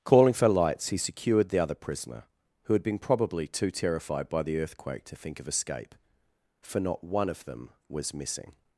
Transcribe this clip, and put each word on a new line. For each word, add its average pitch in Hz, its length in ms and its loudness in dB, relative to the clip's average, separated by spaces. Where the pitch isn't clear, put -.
Calling 131 300 8
for 113 160 4
lights 85 400 2
he 98 80 0
secured 107 520 0
the 92 100 2
other 76 160 0
prisoner 62 500 -10
who 113 100 2
had 104 100 2
been 104 160 -2
probably 98 500 0
too - 240 -2
terrified 80 580 -2
by 80 140 0
the 78 160 -2
earthquake 73 460 -8
to - 100 -14
think 78 240 -12
of 67 80 -12
escape, 67 480 -6
for - 180 -6
not 92 240 -4
one 95 260 0
of - 160 -10
them 62 260 -12
w'as 73 240 -6
missing. - 420 -10